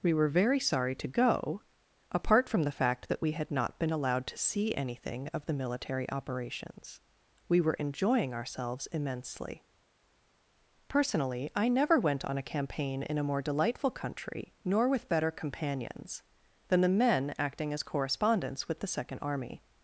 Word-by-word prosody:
We 170 -2 +4
were 155 -1 +4
very 215 - +4
sorry 130 - +1
to - - -5
go. 245 - +2 0.5
Apart 235 +4 +5
from 215 -8 +3
the 145 - 0
fact 125 -2 0
that - - -2
we 160 -2 +2
had 155 -1 -5
not 130 -5 -1
been 160 -1 +1
allowed 130 -4 0
to - - -7
see 215 +1 +2
anything 130 0 -5
of 160 -2 -6
the 160 - -1
military 130 -1 -3
operations, 130 -3 -7 0.5
we 175 0 +6
were 160 -1 +2
enjoying 150 - +1
ourselves 120 +2 -5
immensely. 135 -5 -6 1.2
Personally, 145 - +1
I 210 +4 +3
never 285 +6 +5
went 145 -4 +1
on 135 - -2
a 135 - -5
campaign 140 -1 -3
in 150 0 -2
a - - 0
more 140 -1 0
delightful 220 - +1
country - - -8
nor 210 +6 +3
with 265 -6 0
better 160 -1 +3
companions 140 -5 -6 0.5
than 180 0 +5
the 180 - +5
men 190 - +4
acting 145 +1 -2
as 150 - -2
correspondents 145 - 0
with 165 -1 -3
the 200 - -4
Second - - -4
Army. 145 -4 -5
150 Hz, 165 wpm, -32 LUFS, 135-180 Hz, 1.2 s, we